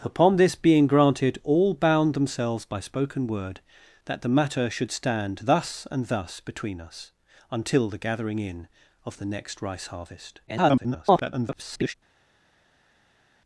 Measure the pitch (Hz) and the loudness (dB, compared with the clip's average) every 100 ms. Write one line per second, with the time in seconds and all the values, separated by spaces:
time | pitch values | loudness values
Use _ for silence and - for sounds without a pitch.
0 | 123 - 175 190 185 - 170 156 143 143 | -6 4 6 6 4 4 4 6 6 6
1 | 143 135 131 - - 156 196 151 160 156 | 6 4 0 -2 0 2 2 2 2 4
2 | 156 143 139 - 120 113 - 101 - 131 | 2 2 -2 -2 -4 -4 -6 -10 -8 -4
3 | 139 139 123 107 95 95 _ - - _ | -4 -4 -4 -4 -6 -12 _ -20 -20 _
4 | - 139 120 135 143 - 120 - 117 - | -12 -6 0 2 2 -2 -4 -4 -6 -4
5 | 135 113 101 98 110 165 - - - 131 | -2 -2 -4 -4 2 2 2 -12 -8 -6
6 | 117 113 85 - - - 110 90 82 - | -2 -4 -4 -12 -14 -10 -8 -8 -14 -18
7 | - _ _ _ _ 120 110 143 110 101 | -20 _ _ _ _ -8 0 0 0 -4
8 | 113 113 110 107 101 85 85 _ _ _ | -6 -4 -4 -4 -6 -8 -14 _ _ _
9 | - - 101 104 - - 101 90 - 90 | -16 -10 -8 -8 -10 -10 -8 -8 -10 -12
10 | 87 87 - - - 113 147 131 120 127 | -14 -16 -20 -20 -10 0 4 4 0 -2
11 | - - 123 131 117 - - - 123 - | 4 4 2 -4 -6 -6 -12 -4 -4 -4
12 | _ _ _ _ _ _ _ _ _ _ | _ _ _ _ _ _ _ _ _ _
13 | _ _ _ _ | _ _ _ _